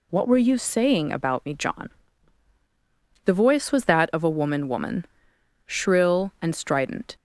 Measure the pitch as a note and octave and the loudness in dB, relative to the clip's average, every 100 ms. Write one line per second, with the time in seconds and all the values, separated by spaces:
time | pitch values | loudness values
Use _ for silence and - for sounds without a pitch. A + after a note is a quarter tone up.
0 | _ F3 A#3+ B3+ A#3+ B3+ - A3+ C4 G#3+ | _ -2 2 4 4 0 -2 0 2 2
1 | D3+ C#3+ C3+ B2+ - D3 - - - _ | 0 -4 -2 -4 -6 -6 -6 -6 -12 _
2 | _ _ _ _ _ _ _ _ _ _ | _ _ _ _ _ _ _ _ _ _
3 | _ _ - F#3 A#3 C#4+ - C#4 - D#3+ | _ _ 0 4 4 2 0 0 2 2
4 | D#3+ D#3+ E3 D#3 D3 D3 C#3 A#2+ C#2+ F#3+ | 2 0 0 0 -2 -2 -2 -6 -4 -6
5 | - _ _ _ _ _ - - - F3+ | -8 _ _ _ _ _ -10 -4 2 4
6 | F3+ F3+ G3 _ E3 D#3+ - C#3 C3 - | 4 2 -2 _ -4 -4 -2 -2 -2 -6
7 | - - | -12 -18